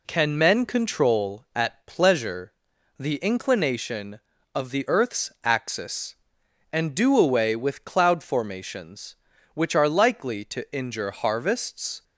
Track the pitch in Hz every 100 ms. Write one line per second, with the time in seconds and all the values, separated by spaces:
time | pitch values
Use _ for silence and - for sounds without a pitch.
0 | - 170 151 147 160 220 247 247 226 -
1 | 131 113 98 104 _ 120 117 _ - -
2 | 180 170 110 90 90 _ _ _ _ -
3 | 139 143 196 240 - 240 147 120 - 113
4 | 101 101 _ _ _ 143 131 135 135 175
5 | 240 - - _ 117 113 - - 87 -
6 | - _ _ _ _ _ _ 160 165 135
7 | 254 269 156 123 110 113 135 - - 190
8 | 175 170 - 131 107 92 - 98 82 101
9 | - - _ _ _ - 160 165 147 165
10 | 233 226 131 104 104 131 - 139 127 110
11 | 98 - 113 110 151 247 - - - -
12 | _